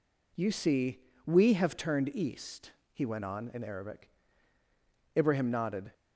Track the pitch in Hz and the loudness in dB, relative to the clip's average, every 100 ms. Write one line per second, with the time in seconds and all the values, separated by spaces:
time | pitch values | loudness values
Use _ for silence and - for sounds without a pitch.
0 | _ _ _ - 196 - 170 135 127 127 | _ _ _ -4 -2 0 2 2 0 -6
1 | _ _ - 175 226 190 175 - 165 143 | _ _ 4 6 8 6 2 -2 -2 0
2 | 139 220 143 - - - - _ _ - | 0 -2 -4 -6 -16 -16 -20 _ _ -6
3 | 117 107 98 101 117 120 107 95 98 - | -4 -4 -6 -6 -8 -8 -8 -8 -10 -14
4 | - _ _ _ _ _ _ _ _ _ | -20 _ _ _ _ _ _ _ _ _
5 | _ 160 151 139 123 117 113 101 104 _ | _ 0 2 2 0 -2 -4 -6 -12 _
6 | _ | _